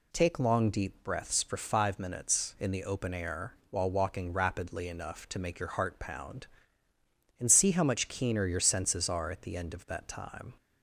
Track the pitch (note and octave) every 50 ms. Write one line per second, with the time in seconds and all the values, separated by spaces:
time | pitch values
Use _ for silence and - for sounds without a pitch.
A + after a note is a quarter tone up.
0 | _ _ - - E3+ E3+ - - C3 A#2 A2+ A#2 A2+ G#2+ F#2+ G#2 G2 F#2 - -
1 | _ G2+ F2+ E2 - - - - - - - - - - - A2 G#2 G#2 G2 -
2 | G2 F2+ F2+ - - - - - - - - - - G2 F#2+ F#2 - F#2+ G2 F#2+
3 | - F#2 F2+ F2 E2+ E2 D#2+ D#2+ F#2 - - _ _ _ - G2+ F#2 F#2+ F#2 G2
4 | F#2+ F#2 - G2 F2+ F2 F2 F#2+ F#2 F#2 - - F2 E2+ F2+ F2+ F2 F2 E2+ E2
5 | D#2+ D#2+ E2 - - _ - G2+ F2+ F2 E2+ - E2+ D#2 - - F#2+ F2+ - -
6 | - - D2+ - C2+ - - C3 - - - - _ _ _ _ _ _ _ _
7 | _ _ _ _ _ _ _ _ B2 A#2+ - - - G3 E3 F3+ E3 C#3 A#2+ -
8 | - - - - C3 A#2+ A2+ G#2+ G2 F2+ F2 F#2 - - - F#2+ F#2 - - F2
9 | - - F2+ E2+ D#2+ E2 F2+ - - - F#2 F2 F2 E2 E2+ F2 - - F2+ D#2+
10 | - - - - G2 - - - - - B2 _ _ _ _ _